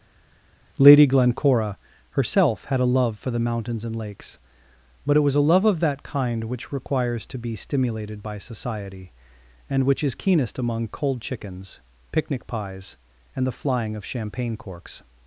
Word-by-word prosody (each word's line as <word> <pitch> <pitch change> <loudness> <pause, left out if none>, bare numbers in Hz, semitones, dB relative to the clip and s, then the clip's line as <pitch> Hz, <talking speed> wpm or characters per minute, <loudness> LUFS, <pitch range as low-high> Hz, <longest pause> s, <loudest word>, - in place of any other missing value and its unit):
Lady 145 +2 +11
Glencora 125 -5 +2 0.3
herself - - +2
had 135 -1 -1
a 125 - +2
love 125 -4 +1
for - - -5
the 120 -1 -2
mountains 115 -1 -3
and 115 -1 -5
lakes, 105 -3 -9 0.7
but 145 0 +3
it 150 - +5
was 140 -1 +2
a 145 - +5
love 175 +7 +4
of 195 -7 +3
that 145 -4 0
kind 120 -5 -3
which 120 +1 -7
requires 125 -4 -2
to - - -8
be 120 -2 -5
stimulated 110 -5 -3
by 105 -1 -7
society, 100 -4 -7 0.6
and 135 -1 +1
which 140 +2 +1
is 140 -4 +1
keenest 165 - +1
among 115 -2 -2
cold 135 +2 -3
chickens, 95 -6 -8 0.3
picnic 150 -4 -2
pies, 95 - -7 0.4
and 130 - 0
the 130 - -1
flying 120 -5 -2
of 105 - -8
champagne 115 +1 -5
corks. 90 -4 -11
120 Hz, 160 wpm, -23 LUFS, 110-135 Hz, 0.7 s, Lady